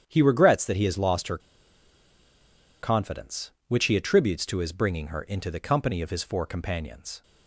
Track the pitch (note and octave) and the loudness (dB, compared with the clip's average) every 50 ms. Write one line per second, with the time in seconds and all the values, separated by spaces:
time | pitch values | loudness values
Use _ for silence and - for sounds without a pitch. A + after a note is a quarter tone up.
0 | _ _ - D#3+ D3 C#3 B2 C3 F3+ F3+ A2+ - - - G2 F#2+ G#2 F#2+ F2 G2 | _ _ 2 6 6 6 6 8 6 6 6 4 0 -4 0 0 0 0 0 0
1 | G2 F#2 F2+ F2 - - F#2 E2 _ _ _ _ _ _ _ _ _ _ _ _ | 0 0 0 0 -2 -6 -8 -8 _ _ _ _ _ _ _ _ _ _ _ _
2 | _ _ _ _ _ _ _ _ _ _ _ _ _ _ _ _ - - A2+ A2 | _ _ _ _ _ _ _ _ _ _ _ _ _ _ _ _ -2 0 0 0
3 | G2 - F#2 - - - - - - - _ _ _ _ B2 B2 - - G#2+ F#2+ | 0 -4 -10 -12 -12 -12 -12 -12 -12 -14 _ _ _ _ -2 0 2 2 2 0
4 | - - - G3 C#3+ G#2 F2 - - - - F#2 E2+ D#2 E2 F#2 A2+ G2 F2 D#2+ | 2 4 4 4 4 4 -2 -4 -6 -6 -4 -4 -4 -4 -2 -2 -2 -2 -2 -4
5 | D2+ D2 D#2+ D#2 - - G2+ G2 - F#2 D#2+ E2 - - C#3+ D3 - C3 G2+ E2+ | -6 -6 -8 -10 -8 -6 -8 -6 -6 -6 -8 -8 -2 -2 -2 0 0 -2 -2 -2
6 | E2 E2 F2+ E2+ - - - F#2 D#2+ - - F2 E2+ - F2+ E2+ D#2 B1 A1+ - | -4 -4 -6 -8 -6 -6 -6 -6 -4 -4 -6 -8 -6 -6 -6 -6 -6 -10 -14 -16
7 | - - - - _ _ _ _ _ | -16 -18 -18 -18 _ _ _ _ _